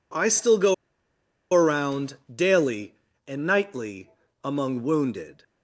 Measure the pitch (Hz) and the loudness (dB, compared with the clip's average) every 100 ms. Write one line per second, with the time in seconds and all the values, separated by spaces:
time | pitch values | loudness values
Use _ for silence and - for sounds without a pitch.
0 | _ 160 208 - 240 220 196 185 _ _ | _ -2 0 2 2 4 2 0 _ _
1 | _ _ _ _ _ 180 160 147 143 139 | _ _ _ _ _ 4 4 2 -2 -4
2 | 139 135 - 123 180 190 139 104 101 _ | -8 -12 -20 -2 2 4 2 -2 -10 _
3 | _ _ - 139 160 202 202 127 110 95 | _ _ -12 -6 0 0 0 -8 -10 -12
4 | 92 _ _ _ 139 143 135 127 123 156 | -18 _ _ _ -6 -4 -2 -4 -2 0
5 | 135 98 73 69 _ _ | 0 -4 -14 -18 _ _